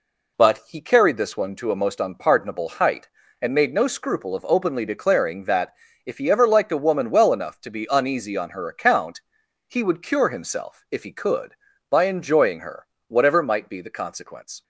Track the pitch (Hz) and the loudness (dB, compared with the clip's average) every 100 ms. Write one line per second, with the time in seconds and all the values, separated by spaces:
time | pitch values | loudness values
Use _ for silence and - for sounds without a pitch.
0 | _ _ _ - 110 110 _ 160 - 240 | _ _ _ 4 4 4 _ -16 2 4
1 | 196 113 104 - 98 98 117 98 101 - | 4 2 -6 -4 -6 -4 -4 -2 -2 -2
2 | 95 87 160 127 101 90 82 - 165 71 | -6 -2 4 4 2 -8 -8 0 0 0
3 | _ _ _ _ 120 139 143 156 269 - | _ _ _ _ -2 0 0 0 -2 -4
4 | 277 185 95 92 - 180 180 131 104 104 | -6 -6 -4 -8 0 0 0 -4 -6 -2
5 | 190 175 87 90 101 92 87 _ _ _ | 0 2 0 -4 -2 -2 -2 _ _ _
6 | - 120 143 214 233 214 - 151 151 147 | -16 -6 0 2 4 4 2 0 0 0
7 | 117 170 214 110 82 - 123 107 110 139 | 2 4 4 2 -4 -10 -12 -10 -2 0
8 | 131 131 107 95 87 95 82 - 247 170 | 0 -4 -4 -6 -6 -8 -10 0 2 2
9 | 82 - _ _ _ _ _ 247 202 165 | -2 -14 _ _ _ _ _ -4 -2 -2
10 | - 285 214 110 - 101 50 _ _ - | -2 0 0 -2 -8 -8 -10 _ _ -10
11 | 92 - 202 - - _ _ _ _ 147 | -10 -8 -4 -2 -4 _ _ _ _ 0
12 | 190 185 131 151 113 82 82 - _ _ | 2 -2 2 4 4 0 -12 -16 _ _
13 | _ 113 143 170 139 107 92 95 87 - | _ 2 4 4 0 -2 -4 -12 -12 -10
14 | 87 - - 60 - - | -10 -10 -16 -18 -18 -20